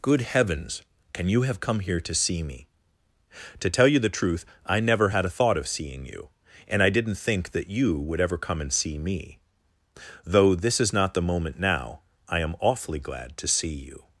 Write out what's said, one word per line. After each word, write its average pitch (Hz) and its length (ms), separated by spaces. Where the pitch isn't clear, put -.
Good 139 200
heavens, 110 600
can 90 160
you 113 140
have 127 180
come 110 200
here 90 200
to 85 140
see 87 280
me! 67 260
To 95 100
tell 123 180
you 143 120
the 110 100
truth, 87 360
I 101 140
never 110 300
had 98 180
a 90 40
thought 113 280
of 67 100
seeing 67 380
you - 240
and 101 160
I 98 60
didn't 110 260
think 98 360
that - 160
you 101 300
would 78 220
ever 90 180
come 82 220
and 69 120
see 76 260
me. 85 420
Though 98 300
this 95 260
is 90 140
not 98 200
the 90 80
moment 87 360
now, 82 440
I 85 120
am 82 200
awfully 104 380
glad 65 400
to - 80
see - 260
you. 67 340